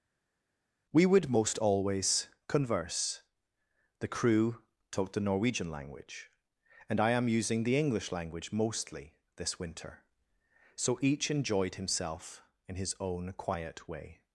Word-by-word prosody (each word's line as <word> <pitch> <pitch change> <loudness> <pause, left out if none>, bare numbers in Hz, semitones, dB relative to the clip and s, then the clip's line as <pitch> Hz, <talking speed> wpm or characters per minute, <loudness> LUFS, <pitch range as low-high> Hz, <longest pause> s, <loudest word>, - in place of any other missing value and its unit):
We 160 +4 +8
would 185 -5 +6
most 110 -3 +3
always 100 -2 +3 0.2
converse. 110 - 0 0.8
The - - -4
crew 115 -1 +2 0.3
talked 95 -1 -3
the 105 - -2
Norwegian 100 -1 0
language 70 -2 -12 0.6
and - - 0
I 110 +2 +5
am 120 0 +2
using 115 0 +1
the 120 +3 +3
English 140 - 0
language 85 -1 -7
mostly 110 -9 -3 0.2
this - - -4
winter. 85 -3 -11 0.7
So 125 -1 +1
each 140 +3 +2
enjoyed 105 -11 0
himself 95 -4 -4 0.3
in 95 - -10
his 95 -2 -2
own 90 -1 -5
quiet 85 -4 -7
way. - - -12
100 Hz, 125 wpm, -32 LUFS, 90-120 Hz, 0.8 s, We